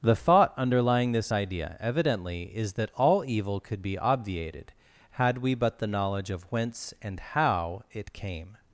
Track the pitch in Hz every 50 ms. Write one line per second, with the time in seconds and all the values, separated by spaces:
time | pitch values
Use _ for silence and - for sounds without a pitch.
0 | - 113 113 - - - 175 196 190 - - - 131 127 123 123 120 120 123 123
1 | 123 123 117 113 110 - 113 104 101 92 92 85 76 82 82 - - 117 123 160
2 | 160 151 120 98 87 90 87 87 87 - - 110 113 101 - - 110 - _ -
3 | 127 151 185 202 151 135 117 107 98 101 101 98 - - 110 98 95 98 95 90
4 | - 120 135 131 107 104 92 85 82 78 - - - - _ _ _ _ _ _
5 | - _ - - 127 123 123 127 123 131 131 117 123 113 - - 113 104 104 101
6 | 98 98 98 98 95 98 95 87 - - 120 117 117 120 117 - - - - _
7 | - 104 95 90 - - - 151 156 139 101 87 85 85 87 - - _ - 110
8 | 98 - - - - 98 90 80 80 95 107 - _ _